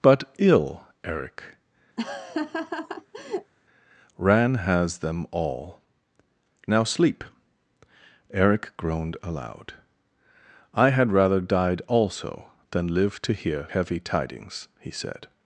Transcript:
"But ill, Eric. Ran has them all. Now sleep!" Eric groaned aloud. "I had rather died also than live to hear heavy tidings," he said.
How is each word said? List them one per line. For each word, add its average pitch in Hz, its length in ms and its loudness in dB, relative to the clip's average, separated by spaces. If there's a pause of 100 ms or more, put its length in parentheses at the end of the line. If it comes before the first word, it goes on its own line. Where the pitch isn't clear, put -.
"But 135 220 6 (160)
ill, 98 480 4 (160)
Eric. 78 400 -8 (2750)
Ran 113 380 4
has 87 440 0
them 82 320 -4
all. 78 500 -6 (840)
Now 110 180 2
sleep!" - 380 0 (1080)
Eric 104 480 2
groaned 80 440 -4
aloud. 67 520 -10 (1000)
"I 127 160 4
had 127 240 2
rather 95 300 6
died 90 440 0
also - 640 -2 (200)
than 87 240 -2
live 98 280 0
to 110 120 -2
hear 76 360 -4
heavy 87 280 -2
tidings," - 680 -6 (120)
he - 120 -12
said. - 340 -12 (200)